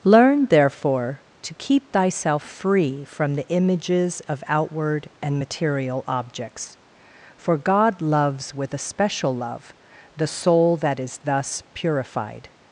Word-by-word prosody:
Learn, 255 +7 +8
therefore, 140 - +3 0.2
to - - -8
keep 275 +11 0
thyself 180 -6 +1
free 165 -8 0
from 145 +1 -3
the 145 - -5
images 180 0 +1
of 150 -3 -5
outward 155 0 -1
and 145 -1 -2
material 135 -2 -3
objects, 125 -2 -7 0.6
for 170 -2 0
God 195 +5 +3
loves 145 -3 0
with 140 0 -6
a - - -3
special 170 -6 -1
love 120 -1 -9 0.4
the 155 0 -1
soul 170 +1 +4
that 140 -4 -1
is 130 0 -8
thus 140 -1 -2
purified. 135 - -4
150 Hz, 125 wpm, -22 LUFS, 135-180 Hz, 0.6 s, Learn